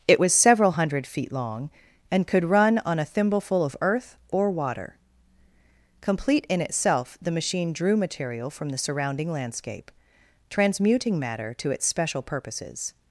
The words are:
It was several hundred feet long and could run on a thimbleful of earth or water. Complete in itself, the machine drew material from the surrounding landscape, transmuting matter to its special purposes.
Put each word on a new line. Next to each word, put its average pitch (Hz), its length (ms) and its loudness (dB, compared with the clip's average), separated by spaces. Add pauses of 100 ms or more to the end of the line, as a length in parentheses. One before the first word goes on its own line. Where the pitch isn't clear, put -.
It 180 120 6
was 175 160 2
several 220 380 6
hundred 147 360 -2
feet - 260 -6
long 123 380 -6 (400)
and 185 160 2
could 185 180 2
run 214 400 4
on 165 140 0
a 151 60 0
thimbleful 196 600 0
of 135 160 -4
earth 208 360 -2 (120)
or 196 220 2
water. 135 460 -6 (1040)
Complete 269 480 0
in 180 120 0
itself, - 600 0
the 170 100 -4
machine 165 420 -2
drew 190 240 0
material 127 520 -4
from 147 200 -8
the 131 100 -4
surrounding 143 520 -4
landscape, 117 600 -8 (580)
transmuting 202 680 2
matter 113 380 -4
to - 140 -2
its - 160 -2
special 156 360 -2
purposes. - 680 -8 (180)